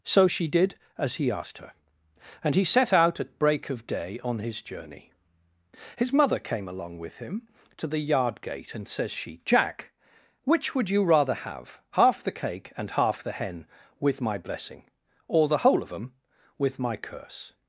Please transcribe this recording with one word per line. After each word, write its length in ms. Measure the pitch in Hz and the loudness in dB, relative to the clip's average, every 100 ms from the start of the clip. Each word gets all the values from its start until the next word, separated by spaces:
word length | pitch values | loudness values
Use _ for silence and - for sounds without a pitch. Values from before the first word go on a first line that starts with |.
So 240 | - 202 190 | 4 6 6
she 200 | - 165 | 4 2
did 280 | 170 190 - _ - | 4 2 0 _ -4
as 180 | 131 | -4
he 160 | - 135 | 0 -2
asked 280 | 95 - - | -2 -8 -14
her, 140 | - _ _ _ _ _ - - | -18 _ _ _ _ _ -20 -4
and 120 | 156 | 0
he 100 | 143 | 2
set 280 | 185 247 247 | 4 2 6
out 280 | 180 170 - | 6 4 2
at 180 | 127 _ | -8 _
break 320 | 151 151 - | 2 2 -4
of 160 | 123 - | -8 -4
day 320 | 98 87 101 | -6 -4 -6
on 140 | 123 117 | -4 -4
his 240 | 113 107 | -4 -8
journey. 500 | - 92 78 69 _ _ _ _ _ _ _ - - - | -10 -12 -12 -16 _ _ _ _ _ _ _ -20 -20 -6
His 160 | 247 | 0
mother 260 | 277 277 113 | 2 4 2
came 300 | - 110 92 | -2 -4 -4
along 300 | 92 87 85 | -8 -8 -8
with 200 | 85 - | -10 -10
him 300 | 117 208 _ _ _ - | -8 -8 _ _ _ -8
to 100 | 156 | -4
the 120 | 156 | -4
yard 420 | 147 139 123 107 | 2 2 2 -2
gate, 340 | - 71 - | -8 -8 -8
and 140 | 113 101 | -10 -6
says 220 | - 110 | -4 -4
she, 300 | - - 80 | -6 -10 -10
"Jack, 480 | - 233 92 - - _ _ _ _ _ | 2 2 2 -6 -18 _ _ _ _ _
which 300 | - 330 - | 0 0 0
would 160 | 262 185 | -2 0
you 140 | 202 | 2
rather 300 | 185 156 135 | 4 4 4
have, 460 | 110 104 67 62 - _ | -2 -6 -10 -14 -20 _
half 320 | - 247 - | 4 4 4
the 80 | - | -6
cake 400 | - 120 90 - - | -4 -6 -6 -10 -8
and 160 | 107 | -4
half 300 | - 117 - | 2 2 0
the 100 | 117 | -8
hen 340 | - 107 87 - - _ _ | -6 -6 -6 -14 -20 _ _
with 220 | 143 135 | 0 0
my 180 | 117 104 | -2 -4
blessing, 460 | 92 - - - _ _ _ _ - | -6 -8 -8 -14 _ _ _ _ 0
or 200 | 180 151 | 2 4
the 100 | 147 | 4
whole 240 | 147 127 | 4 4
of 100 | 85 | -2
'em 220 | 87 123 _ _ _ _ _ | -8 -10 _ _ _ _ _
with 200 | 135 - | -2 0
my 180 | 123 110 | -4 -4
curse?" 560 | - 73 - - - _ | -8 -12 -14 -16 -18 _